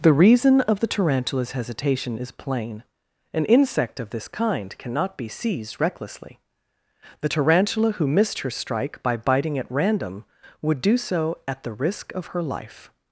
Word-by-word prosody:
The 160 Hz, -, +8 dB
reason 245 Hz, -, +8 dB
of 215 Hz, -5 st, +1 dB
the 230 Hz, -, +1 dB
Tarantula's 135 Hz, -, 0 dB
hesitation 125 Hz, 0 st, -2 dB
is 125 Hz, +2 st, -7 dB
plain. 115 Hz, -4 st, -6 dB, 0.5 s
An 160 Hz, -, +1 dB
insect 240 Hz, -, +4 dB
of 115 Hz, -3 st, -7 dB
this 115 Hz, -2 st, -7 dB
kind 205 Hz, -, -3 dB
cannot 185 Hz, +11 st, -3 dB
be 120 Hz, -, -6 dB
seized 110 Hz, -, -5 dB
recklessly: -, -, -4 dB, 0.8 s
the 150 Hz, -, -1 dB
Tarantula 185 Hz, +9 st, +3 dB
who 160 Hz, -7 st, 0 dB
missed 200 Hz, +10 st, +2 dB
her 130 Hz, -, -3 dB
strike 125 Hz, +4 st, -4 dB
by 120 Hz, -2 st, 0 dB
biting 135 Hz, +5 st, +1 dB
at 125 Hz, -, -6 dB
random 135 Hz, -, -1 dB, 0.4 s
would 155 Hz, -3 st, 0 dB
do 220 Hz, +5 st, +4 dB
so 170 Hz, -8 st, -2 dB
at 135 Hz, 0 st, -5 dB
the 115 Hz, -, -6 dB
risk 160 Hz, -, -3 dB
of 185 Hz, -2 st, -7 dB
her 175 Hz, -1 st, -3 dB
life. 135 Hz, -, -8 dB
145 Hz, 165 wpm, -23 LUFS, 125-195 Hz, 0.8 s, The